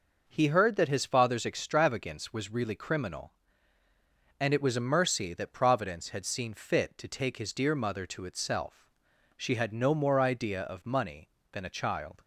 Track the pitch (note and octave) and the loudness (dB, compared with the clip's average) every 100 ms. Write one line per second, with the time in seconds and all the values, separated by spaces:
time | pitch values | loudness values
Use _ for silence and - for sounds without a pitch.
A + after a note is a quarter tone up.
0 | _ _ _ - D3+ E3 A3 G3+ D3+ C#3 | _ _ _ 0 4 6 4 4 2 2
1 | - C3 B2 A#2+ A2+ - - D3+ D#3 A2 | 4 6 6 4 -2 -6 0 4 4 2
2 | E2+ D2+ - A2 G2+ A#2 A#2 G2+ - D#3 | -8 -10 -8 -8 -4 -4 -4 -6 -2 -2
3 | G#2+ D2 - _ _ _ _ _ _ _ | -2 -8 -14 _ _ _ _ _ _ _
4 | _ _ _ _ C#3 C#3+ C#3 A#2+ B2 D#3+ | _ _ _ _ 0 2 2 0 0 2
5 | F3+ - F#2 E2+ G2+ - B2+ B2 G2 E2+ | 2 0 -4 -6 -10 2 4 4 0 -8
6 | - G#2 - - A#2 G#2 - D#3+ F#2+ - | -8 -8 -6 -6 -6 -8 0 0 0 -8
7 | G#2 - C3+ - G#2+ - C#3 D3+ G#2+ F#2+ | -14 -4 -4 -4 -8 -2 0 0 -2 -4
8 | F2+ - F2+ - - G#2+ - _ _ _ | -8 -10 -10 -8 -4 -4 -4 _ _ _
9 | _ _ _ _ - A#2 A2+ A2+ C3 D#3 | _ _ _ _ -2 0 0 2 2 4
10 | C#3 C3+ C3 B2+ A2 F#2 - F#2 A#2 C3 | 4 4 4 0 -2 -2 -6 -8 -4 -2
11 | G2 D2 - _ _ G#2 F#2 - A#2 F2 | -4 -10 -20 _ _ -10 -8 -4 -4 -4
12 | D2+ - | -6 -14